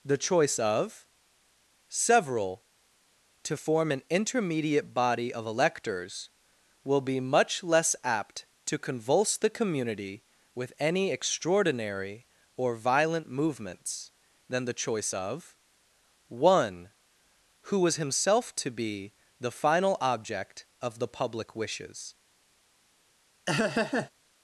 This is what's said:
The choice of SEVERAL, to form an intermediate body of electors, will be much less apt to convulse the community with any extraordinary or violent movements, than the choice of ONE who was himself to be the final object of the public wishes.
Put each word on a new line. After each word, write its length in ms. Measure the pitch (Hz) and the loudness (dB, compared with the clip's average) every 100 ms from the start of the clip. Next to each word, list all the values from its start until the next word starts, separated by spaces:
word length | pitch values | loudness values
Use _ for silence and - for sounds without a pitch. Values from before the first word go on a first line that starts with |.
The 140 | 135 139 | 0 -2
choice 400 | - 180 143 - | 4 4 4 2
of 500 | 110 110 202 - _ _ _ _ _ _ _ _ _ | 2 2 -2 -8 _ _ _ _ _ _ _ _ _
SEVERAL, 760 | - - 233 151 120 95 92 _ _ _ _ _ _ _ _ | -2 4 4 4 -2 -2 -6 _ _ _ _ _ _ _ _
to 120 | - | -8
form 380 | 151 - 156 160 | -4 0 2 2
an 100 | 135 - | -2 0
intermediate 840 | 180 214 254 185 156 151 143 117 | -2 0 -2 -2 -2 2 0 0
body 400 | 117 123 117 120 | 0 2 2 -2
of 120 | 117 113 | -6 -6
electors, 840 | 110 160 - 113 92 92 - - _ _ _ _ _ 135 | 2 0 0 -6 -6 -8 -12 -16 _ _ _ _ _ 0
will 160 | 139 | 0
be 180 | 131 131 | 2 -2
much 440 | 131 151 226 - | 2 2 4 -2
less 340 | 175 165 160 - | 2 2 4 -2
apt 440 | 123 110 - - - _ | -2 -2 -4 -12 -16 _
to 140 | - 156 | -6 -6
convulse 580 | - 127 110 165 208 - | -6 -6 2 2 4 0
the 140 | 220 | -2
community 720 | 220 214 147 117 104 98 101 _ _ _ 120 | 0 -2 0 -2 -4 -8 -10 _ _ _ -10
with 160 | 123 - | -10 -2
any 320 | 147 185 190 | 0 2 0
extraordinary 1120 | 131 - - 151 196 185 123 107 98 98 107 _ _ _ - | -2 -4 -4 0 2 2 0 -4 -6 -8 -12 _ _ _ -4
or 200 | 127 113 | -2 0
violent 540 | 120 135 160 165 156 | 2 4 4 0 -4
movements, 840 | 127 156 127 101 90 - - - _ _ _ - | -2 -2 -2 -10 -10 -10 -10 -12 _ _ _ -6
than 160 | 127 | -4
the 100 | 123 | -4
choice 400 | 117 - 110 - | -4 -2 -2 -2
of 440 | 101 95 147 - _ _ _ _ _ _ _ _ | -4 -6 -8 -12 _ _ _ _ _ _ _ _
ONE 640 | 120 165 185 113 90 87 _ _ _ _ _ _ _ | 4 6 6 4 -4 -18 _ _ _ _ _ _ _
who 180 | - 202 | -2 2
was 160 | 175 151 | 2 2
himself 600 | 147 127 190 220 - - | -2 0 4 2 2 -8
to 140 | 139 | -6
be 420 | 113 110 101 98 _ _ _ | -4 -4 -4 -10 _ _ _
the 140 | 120 | -6
final 460 | - 151 170 190 190 | 0 2 4 2 2
object 640 | 131 120 107 101 101 - - _ | 0 0 -4 -8 -8 -14 -20 _
of 200 | 123 113 | -8 -4
the 80 | 120 | -8
public 460 | - 123 113 104 | -2 -4 -4 -8
wishes. 600 | 110 104 - - - - - _ _ _ _ _ _ _ _ _ _ _ _ - 156 220 233 214 247 156 _ _ _ | -6 -6 -6 -12 -14 -18 -20 _ _ _ _ _ _ _ _ _ _ _ _ -2 0 2 0 0 -2 -4 _ _ _